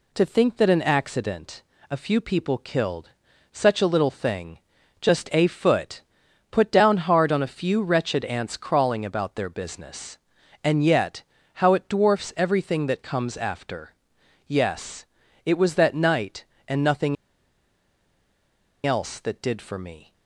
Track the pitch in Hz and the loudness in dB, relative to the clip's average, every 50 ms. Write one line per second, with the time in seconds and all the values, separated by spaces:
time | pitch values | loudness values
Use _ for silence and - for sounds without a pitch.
0 | _ _ _ - 190 - - 226 233 247 - - 226 190 180 165 - 151 147 139 | _ _ _ -2 -2 2 2 2 2 2 2 2 4 4 4 4 4 2 0 0
1 | - - - 127 101 107 92 82 87 - - - _ _ _ _ _ _ 139 135 | 0 -2 -6 -4 -4 -4 -6 -8 -12 -16 -20 -20 _ _ _ _ _ _ -10 -10
2 | - - 208 226 - - 196 165 - - 135 117 _ - - 135 110 95 87 82 | -4 -2 -2 -2 0 0 -4 -2 0 -2 -4 -4 _ -4 -2 -2 -2 -2 -4 -8
3 | 82 _ _ _ _ _ _ _ _ _ _ - - 208 202 - 202 180 165 165 | -14 _ _ _ _ _ _ _ _ _ _ 4 4 4 4 4 0 2 4 2
4 | 151 135 - - - 123 104 90 85 82 82 - _ _ _ _ _ _ _ _ | 2 2 0 -2 -4 -2 -2 -4 -8 -12 -16 -20 _ _ _ _ _ _ _ _
5 | - - 175 - - - - 160 170 175 - - - 185 131 92 - _ - - | 2 2 2 2 0 -2 2 2 2 2 0 0 2 2 2 2 0 _ -16 -20
6 | _ _ _ _ _ _ _ _ _ _ - 220 220 214 - 190 208 214 214 185 | _ _ _ _ _ _ _ _ _ _ 0 0 0 4 4 6 6 6 4 2
7 | 156 180 175 165 160 151 151 143 139 131 - - - 180 202 220 208 175 175 165 | 2 4 4 4 4 2 0 -2 -2 -4 -8 -6 -4 -2 -2 -2 0 0 0 0
8 | 165 - - 139 127 - 120 120 117 107 - - - - 165 147 135 127 117 110 | 0 0 -4 -4 -4 -4 -4 -6 -4 -6 -10 -14 -6 0 2 2 2 2 0 -2
9 | 107 101 92 107 98 92 _ - 101 90 85 - 92 82 - - 80 67 - - | -6 -6 -4 -6 -6 -6 _ -8 -8 -8 -8 -10 -10 -10 -12 -16 -16 -16 -16 -16
10 | - - - _ _ _ _ _ _ _ - _ - 151 151 151 147 165 160 131 | -16 -16 -18 _ _ _ _ _ _ _ -20 _ -2 0 2 2 4 4 4 2
11 | 98 85 - - _ _ _ _ _ _ _ - 185 185 190 180 _ _ 202 196 | 2 -2 -6 -16 _ _ _ _ _ _ _ 0 2 2 2 2 _ _ -2 2
12 | 208 208 202 190 - - - - 180 175 202 196 175 - 175 156 151 135 127 - | 2 2 2 0 -4 -12 -4 -4 -2 0 0 -2 -2 -2 -4 -2 -2 -2 -4 -4
13 | - - - 127 123 120 117 - 113 104 90 - - - 92 80 78 - _ _ | -6 -6 -4 -4 -4 -4 -6 -6 -6 -6 -6 -8 -12 -14 -12 -12 -14 -18 _ _
14 | _ _ _ _ _ _ _ _ _ _ 143 139 123 101 85 - - - - - | _ _ _ _ _ _ _ _ _ _ 0 0 0 0 -2 -8 -12 -16 -16 -18
15 | - _ _ _ _ _ _ _ _ 165 170 165 185 180 156 - 165 151 - 151 | -20 _ _ _ _ _ _ _ _ -2 0 2 2 0 4 2 2 2 2 0
16 | 165 165 165 127 104 92 _ - _ _ _ _ _ - 139 143 143 147 147 135 | 0 2 2 0 -4 -8 _ -20 _ _ _ _ _ -4 -2 0 2 2 0 0
17 | 147 147 143 _ _ _ _ _ _ _ _ _ _ _ _ _ _ _ _ _ | -2 -4 -4 _ _ _ _ _ _ _ _ _ _ _ _ _ _ _ _ _
18 | _ _ _ _ _ _ _ _ _ _ _ _ _ _ _ _ - 139 131 107 | _ _ _ _ _ _ _ _ _ _ _ _ _ _ _ _ -2 -2 -2 -2
19 | 90 - - - _ 113 104 _ - 127 117 104 - - 101 92 92 87 82 78 | -4 -6 -14 -8 _ -8 -8 _ -6 -6 -6 -6 -8 -12 -12 -10 -10 -14 -16 -18
20 | 76 _ _ _ _ | -20 _ _ _ _